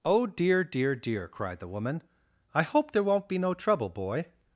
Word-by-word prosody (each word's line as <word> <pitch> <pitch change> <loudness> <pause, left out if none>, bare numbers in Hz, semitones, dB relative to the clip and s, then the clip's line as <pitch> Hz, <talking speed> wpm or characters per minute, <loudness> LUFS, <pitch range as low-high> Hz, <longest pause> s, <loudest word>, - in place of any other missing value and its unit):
"Oh, 220 +6 +5
dear, 185 -2 +3
dear, 135 -3 0
dear!" 115 -7 -4
cried 90 0 -7
the 90 - -11
woman; 115 - -4 0.5
"I - - +4
hope 300 0 +2
there 210 -2 +3
won't 200 0 +2
be 185 - 0
no 185 0 +1
trouble, 195 - +1
boy." 100 - -4
170 Hz, 200 wpm, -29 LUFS, -, 0.5 s, Oh